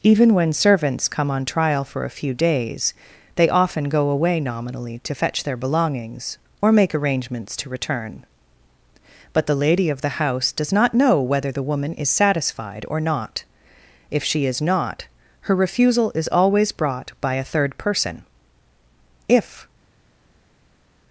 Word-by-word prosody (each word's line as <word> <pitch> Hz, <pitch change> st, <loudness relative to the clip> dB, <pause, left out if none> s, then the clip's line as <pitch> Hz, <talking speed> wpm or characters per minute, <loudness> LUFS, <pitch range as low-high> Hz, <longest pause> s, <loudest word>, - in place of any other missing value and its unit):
Even 220 Hz, +2 st, +7 dB
when 170 Hz, -4 st, +3 dB
servants 155 Hz, -6 st, +3 dB
come 145 Hz, -1 st, -2 dB
on 135 Hz, -1 st, -2 dB
trial 145 Hz, +2 st, 0 dB
for 135 Hz, -, -7 dB
a -, -, -7 dB
few 140 Hz, -3 st, -4 dB
days, 130 Hz, -5 st, 0 dB, 0.4 s
they 170 Hz, -1 st, +5 dB
often 180 Hz, -5 st, +1 dB
go 145 Hz, 0 st, +1 dB
away 165 Hz, +4 st, +1 dB
nominally 120 Hz, -2 st, -7 dB
to 145 Hz, -, -6 dB
fetch -, -, -2 dB
their 135 Hz, -4 st, -4 dB
belongings, 130 Hz, -4 st, -3 dB, 0.2 s
or 215 Hz, +1 st, +5 dB
make 205 Hz, -6 st, +5 dB
arrangements 130 Hz, -7 st, -3 dB
to 140 Hz, -, -6 dB
return, 125 Hz, -3 st, -6 dB, 1.1 s
but 160 Hz, -, +1 dB
the 150 Hz, -, +1 dB
lady 165 Hz, +6 st, +2 dB
of 145 Hz, -2 st, -3 dB
the 145 Hz, 0 st, -3 dB
house 130 Hz, -4 st, +1 dB
does 150 Hz, +2 st, -4 dB
not 235 Hz, +4 st, +4 dB
know 250 Hz, -, +5 dB
whether 140 Hz, +1 st, -1 dB
the 135 Hz, -, -4 dB
woman 145 Hz, +3 st, -3 dB
is 145 Hz, -3 st, -1 dB
satisfied 130 Hz, -, +1 dB
or 155 Hz, +1 st, -2 dB
not. 155 Hz, -8 st, -3 dB, 0.7 s
If 150 Hz, -1 st, -2 dB
she 150 Hz, -2 st, 0 dB
is 130 Hz, -2 st, -1 dB
not, 180 Hz, +5 st, -1 dB, 0.4 s
her 195 Hz, -, +1 dB
refusal 230 Hz, +5 st, +3 dB
is 160 Hz, 0 st, -2 dB
always 200 Hz, +3 st, +3 dB
brought 135 Hz, -5 st, -4 dB
by 130 Hz, -2 st, -1 dB
a 135 Hz, -, -2 dB
third 140 Hz, -1 st, -2 dB
person. 205 Hz, -1 st, -2 dB, 1.0 s
If -, -, +1 dB
150 Hz, 155 wpm, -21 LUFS, 130-175 Hz, 1.1 s, Even